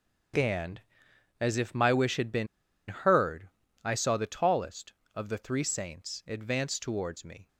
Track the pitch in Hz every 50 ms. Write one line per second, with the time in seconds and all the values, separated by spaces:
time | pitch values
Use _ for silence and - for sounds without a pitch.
0 | _ _ _ _ _ _ - 151 135 117 98 90 82 87 98 110 _ _ _ _
1 | - _ _ _ _ _ _ _ 120 120 110 120 120 - - 120 120 120 127 127
2 | 131 123 - - 120 113 110 117 110 - _ _ _ _ _ _ _ - 98 -
3 | - 190 190 147 104 80 80 85 98 - _ _ _ _ _ _ - 113 113 -
4 | - 127 113 107 110 - - - 170 180 180 127 90 80 - - - - _ _
5 | _ _ _ 110 107 104 110 104 - - 127 135 147 - - - 98 87 78 80
6 | - - - - _ - 110 110 110 110 123 131 139 143 - - - 127 113 101
7 | 92 85 85 - - 85 87 - 95 _ _